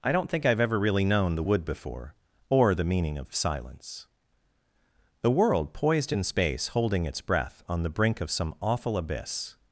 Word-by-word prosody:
I - - +2
don't 180 -1 +1
think 165 -5 -2
I've 120 -3 +5
ever 115 -2 +2
really 100 -1 +2
known 95 -4 +2
the 80 - -2
wood 95 -2 +1
before 65 -2 -9 0.3
or 125 -7 +6
the 90 - -1
meaning 85 -4 -1
of 70 - -11
silence. 65 -4 -4 1.1
The 115 - +4
world 210 - +3
poised 150 -1 +1
in 100 - 0
space 90 -7 0
holding 110 -7 0
its 75 - -5
breath - - -2
on 85 -1 -2
the 85 - -2
brink 110 +7 +1
of 85 -2 -5
some 80 -3 -2
awful 115 0 -1
abyss. 85 -3 -5
100 Hz, 185 wpm, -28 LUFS, 80-120 Hz, 1.1 s, or